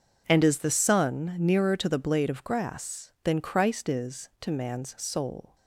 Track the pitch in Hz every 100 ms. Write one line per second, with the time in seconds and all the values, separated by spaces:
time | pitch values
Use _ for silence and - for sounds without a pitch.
0 | _ _ - 160 156 143 151 - - 208
1 | 135 131 165 180 175 190 196 190 147 143
2 | 139 151 143 135 - 240 180 - - -
3 | - _ - 160 - 190 208 226 - 127
4 | 123 135 - _ - 147 123 123 131 -
5 | - 165 131 - - _